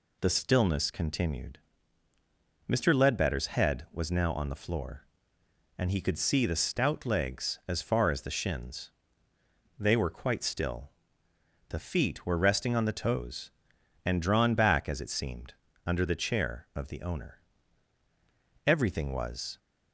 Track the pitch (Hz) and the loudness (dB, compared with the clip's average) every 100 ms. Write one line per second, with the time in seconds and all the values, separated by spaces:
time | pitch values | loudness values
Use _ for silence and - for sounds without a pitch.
0 | _ _ 92 - - 131 101 73 - - | _ _ 0 0 4 4 6 2 -2 -2
1 | 80 - 85 65 65 67 _ _ _ _ | -2 0 -2 -2 -8 -14 _ _ _ _
2 | _ _ _ _ _ _ - 117 - 135 | _ _ _ _ _ _ -2 2 4 6
3 | 135 104 73 67 - - 82 67 76 80 | 4 6 2 2 -2 0 2 0 -6 -6
4 | 82 90 85 73 73 69 - 82 65 67 | -2 0 0 0 -4 -6 -6 -6 -6 -12
5 | _ _ _ _ _ _ _ - 95 98 | _ _ _ _ _ _ _ -4 -2 0
6 | 95 82 - 139 107 82 - - 135 - | 0 -2 0 2 2 0 -2 0 -2 -2
7 | 127 98 65 65 - - - 87 - 113 | -2 0 0 -4 -8 -8 -6 -6 0 2
8 | 95 71 - - 98 69 60 - - _ | 2 0 -4 -4 -4 -4 -8 -12 -16 _
9 | _ _ _ _ _ _ _ - 107 117 | _ _ _ _ _ _ _ -2 2 4
10 | 85 - 127 117 - - 69 58 69 _ | 2 -2 -4 -4 -4 -4 -4 -4 -12 _
11 | _ _ _ _ _ _ _ 80 - 185 | _ _ _ _ _ _ _ -10 -2 0
12 | 113 - - 85 98 101 123 120 110 - | 0 0 -2 4 4 2 0 0 0 0
13 | 120 123 60 - - _ _ _ _ _ | -2 -2 -4 -12 -14 _ _ _ _ _
14 | - 90 85 107 117 113 110 76 - 69 | 0 0 2 4 4 4 4 4 0 -6
15 | 58 - 69 60 62 - _ _ - 87 | -6 -6 -6 -8 -14 -20 _ _ -2 0
16 | 87 85 - 117 67 58 - 73 69 71 | 0 0 -2 -2 -2 -4 -10 -8 -8 -8
17 | 87 80 55 - _ _ _ _ _ _ | -6 -6 -8 -18 _ _ _ _ _ _
18 | _ _ _ _ _ _ - 160 110 85 | _ _ _ _ _ _ 0 4 2 0
19 | 71 65 60 57 - - _ _ _ | -2 -2 -4 -6 -12 -14 _ _ _